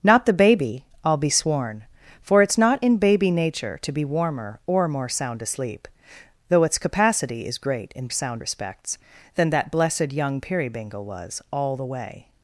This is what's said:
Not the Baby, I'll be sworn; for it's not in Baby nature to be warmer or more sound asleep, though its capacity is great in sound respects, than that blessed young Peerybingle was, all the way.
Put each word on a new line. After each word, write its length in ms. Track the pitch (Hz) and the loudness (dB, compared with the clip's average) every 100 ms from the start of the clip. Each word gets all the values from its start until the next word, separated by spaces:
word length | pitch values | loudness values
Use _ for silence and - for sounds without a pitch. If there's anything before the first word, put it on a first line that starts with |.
Not 220 | 196 240 | 6 6
the 80 | 240 | 6
Baby, 500 | 185 202 226 127 131 _ - | 6 6 6 0 -8 _ -4
I'll 120 | 160 156 | 0 0
be 120 | 147 | 2
sworn; 560 | - 160 147 120 107 - _ - - | 0 0 -2 -4 -10 -18 _ -20 -20
for 180 | - 202 | 2 4
it's 160 | 202 - | 6 4
not 240 | 226 269 | 4 4
in 160 | 247 226 | 2 4
Baby 320 | 202 202 190 | 4 4 4
nature 480 | 170 165 - 110 80 | 2 0 -4 -8 -8
to 80 | - | -6
be 120 | 147 | -4
warmer 560 | 143 156 170 135 104 107 | -4 -2 -4 -4 -10 -10
or 220 | - 185 170 | -2 0 0
more 220 | 139 123 | -2 -4
sound 320 | - 127 117 | -4 -6 -6
asleep, 460 | 113 - 127 - - _ _ - - _ _ | -8 -6 -6 -8 -16 _ _ -20 -20 _ _
though 140 | 175 | 4
its 160 | 160 - | 4 0
capacity 680 | 165 190 220 220 127 117 | -2 2 2 2 -4 -6
is 120 | 110 123 | -8 -6
great 360 | 139 123 101 | -4 -6 -8
in 140 | 131 127 | -10 -8
sound 320 | - 131 113 | -6 -6 -6
respects, 580 | - - 98 - - - _ - - | -8 -8 -10 -10 -12 -12 _ -20 -8
than 160 | - 165 | -2 0
that 200 | 151 - | 0 -2
blessed 420 | 160 160 - 151 | 0 0 0 -2
young 280 | 139 143 135 | -2 -4 -4
Peerybingle 640 | - 185 127 113 107 104 | -4 -4 -4 -8 -10 -12
was, 360 | 101 92 90 - _ | -10 -12 -10 -14 _
all 260 | 139 139 131 | -4 -4 -4
the 80 | |
way. 420 | 131 131 107 - - _ | -6 -8 -10 -14 -20 _